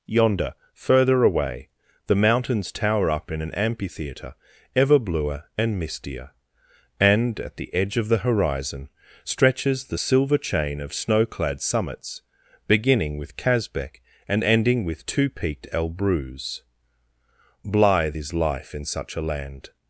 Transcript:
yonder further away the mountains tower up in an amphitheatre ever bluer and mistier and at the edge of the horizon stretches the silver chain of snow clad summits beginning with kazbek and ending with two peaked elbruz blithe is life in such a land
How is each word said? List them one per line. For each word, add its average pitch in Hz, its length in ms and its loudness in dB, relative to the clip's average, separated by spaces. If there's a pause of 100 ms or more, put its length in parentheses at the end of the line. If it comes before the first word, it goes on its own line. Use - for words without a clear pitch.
yonder 104 480 2 (200)
further 131 500 2
away 71 460 0 (380)
the 98 80 4
mountains 113 560 2
tower 104 380 0
up 76 220 -2
in 78 100 -4
an 78 120 -6
amphitheatre 85 800 -6 (400)
ever 135 240 6
bluer 76 440 -2 (140)
and 110 220 -2
mistier 65 520 -8 (680)
and 107 400 2
at - 180 -10
the - 160 -8
edge 98 240 -2
of 107 120 -2
the 110 100 4
horizon 71 720 -2 (340)
stretches 131 600 0
the - 120 -6
silver 135 420 2
chain 73 420 -2
of 71 140 -8
snow 110 320 2
clad 71 360 -4
summits - 600 -6 (460)
beginning 110 500 2
with 73 180 -8
kazbek 110 640 -2 (260)
and 104 160 0
ending 113 420 2
with 80 220 -6
two 139 220 0
peaked - 420 -6
elbruz 82 920 -2 (1040)
blithe 95 520 2
is 76 180 -6
life 78 420 -2
in 73 80 -6
such - 320 -8
a 82 60 -4
land 69 480 -8 (200)